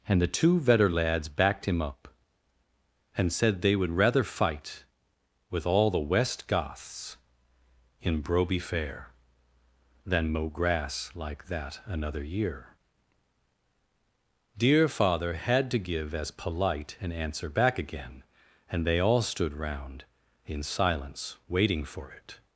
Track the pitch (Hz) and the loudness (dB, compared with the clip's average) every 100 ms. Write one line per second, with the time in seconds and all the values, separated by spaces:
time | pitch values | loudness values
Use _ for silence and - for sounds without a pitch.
0 | - 95 87 - 165 180 123 113 101 85 | 2 2 2 4 4 4 4 6 6 4
1 | 80 82 78 - 95 101 - 85 73 - | 0 0 -4 2 2 2 -2 0 -2 -8
2 | - _ _ _ _ _ _ _ _ _ | -20 _ _ _ _ _ _ _ _ _
3 | _ - 92 - 113 95 98 101 90 85 | _ 0 0 2 0 2 2 2 0 4
4 | 107 131 113 - 92 76 - - _ _ | 4 4 -2 0 0 0 -12 -16 _ _
5 | _ _ _ _ _ 87 87 95 107 90 | _ _ _ _ _ -4 2 4 4 2
6 | 73 95 131 - - 92 71 - - - | 2 2 2 -6 -2 -2 -2 -12 -16 -14
7 | - - _ _ _ _ _ _ _ _ | -14 -16 _ _ _ _ _ _ _ _
8 | 85 78 73 87 87 90 - 85 73 71 | -2 -2 2 2 2 -2 -2 -4 -4 -8
9 | - _ _ _ _ _ _ _ _ _ | -16 _ _ _ _ _ _ _ _ _
10 | - 87 80 78 78 76 87 82 73 - | 0 0 2 0 -2 0 0 0 -2 -8
11 | - 85 76 76 - 85 71 - - 85 | -10 -10 -10 -10 -8 -8 -8 -12 -8 -4
12 | 76 73 71 95 101 71 - _ _ _ | -4 -6 -6 -4 -4 -6 -16 _ _ _
13 | _ _ _ _ _ _ _ _ _ _ | _ _ _ _ _ _ _ _ _ _
14 | _ _ _ _ _ 104 123 151 156 - | _ _ _ _ _ 2 4 6 4 4
15 | 101 85 85 82 - 127 131 123 92 80 | 4 4 0 -4 0 0 2 -2 -2 -4
16 | 78 78 76 - 90 82 95 76 76 - | -4 -6 -6 -6 -6 0 0 -2 -8 -8
17 | 92 82 80 - 78 73 127 - 73 76 | -6 -4 -6 -6 -4 2 2 2 -8 -10
18 | 65 64 _ _ _ _ _ 87 82 85 | -12 -16 _ _ _ _ _ -2 0 2
19 | 98 123 107 - 82 73 76 71 67 67 | 4 2 0 -4 -4 -4 -6 -6 -10 -14
20 | - _ _ _ - 73 71 - 92 76 | -18 _ _ _ -10 -8 -6 0 0 0
21 | 69 - - - _ 90 104 80 71 - | -6 -10 -12 -14 _ 2 2 2 -4 -10
22 | 67 - - - _ | -14 -18 -20 -20 _